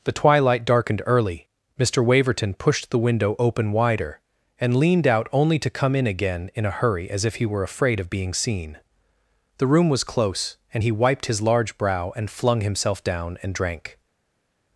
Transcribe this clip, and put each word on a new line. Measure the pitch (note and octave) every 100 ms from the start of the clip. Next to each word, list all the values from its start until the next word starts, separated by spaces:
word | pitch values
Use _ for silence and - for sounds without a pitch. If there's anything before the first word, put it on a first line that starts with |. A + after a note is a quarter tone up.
The | -
twilight | - D3+ D3 C3 B2
darkened | A#2 A#2+ - G#2
early. | - B2 G#2 E2+ _ _ _ -
Mister | B2 -
Waverton | A#2 C3 C3 A2+ G#2
pushed | F#2 - - -
the | B2
window | A#2+ A#2 G2+ G#2+
open | A#2+ A#2 A2
wider, | G#2 A#2+ G#2+ D2+ - _ _ _ _
and | B2
leaned | B2 E3 F3+
out | C#3+ A2 -
only | C3+ D#3 D#3+
to | -
come | - C3+
in | C#3 A#2+
again | F#2 G2 F2 F2+
in | -
a | G#2
hurry | - B2 F2+ F2+
as | G2+
if | A2
he | -
were | A#2 G2+
afraid | F#2 - C3+ G#2+
of | F2
being | G2 F#2
seen. | F2 - G2 D#2 D#2 _ _ _ _ _ _ _ -
The | C3
room | D#3 E3+
was | C3
close, | - - G#2 F2+ - - _
and | A#2
he | A2+
wiped | G#2+ B2 C#3 -
his | G#2
large | A2 A#2 A2 -
brow | G2+ F#2 F2+ A#2
and | G#2+
flung | - B2 A#2
himself | G#2 G2 G#2+ G2
down | - F2 E2+ E2+
and | G2+
drank. | F#2 F2+ E2 - - _ _ _ _ _ _ _